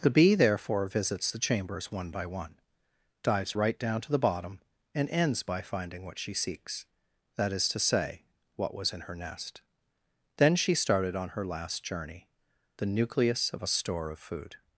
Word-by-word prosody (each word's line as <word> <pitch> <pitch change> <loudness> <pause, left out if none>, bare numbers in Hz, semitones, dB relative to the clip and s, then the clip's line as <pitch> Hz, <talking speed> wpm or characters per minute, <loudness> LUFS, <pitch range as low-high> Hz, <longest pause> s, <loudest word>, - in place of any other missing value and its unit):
The 145 - +6
Bee 160 +9 +9
therefore 105 - +4
visits 100 -2 0
the 115 - -4
chambers 95 -7 -1
one 90 -4 -6
by 95 +1 -5
one, 85 -3 -8 0.7
dives 100 -1 0
right 105 +1 +1
down 110 -2 -2
to 150 - -10
the 145 - +5
bottom 90 -3 -1 0.3
and 140 -1 0
ends 160 -8 +2
by 90 -1 -4
finding 90 -1 -7
what 90 - -9
she - - -6
seeks, - - -3 0.5
that 100 -1 0
is 95 - +3
to - - -2
say, - - +2 0.3
what - - -4
was - - 0
in - - -10
her 90 - -10
nest 85 -1 -9 0.8
then 150 +4 +8
she 180 0 +4
started 95 - +2
on 95 -1 -4
her 100 - -5
last 85 -2 -5
journey, - - -8 0.5
the 100 - -3
nucleus 120 +4 +2
of - - -8
a - - -7
store 85 -3 0
of 80 +1 -11
food. - - -10
100 Hz, 185 wpm, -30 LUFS, 90-115 Hz, 0.8 s, Bee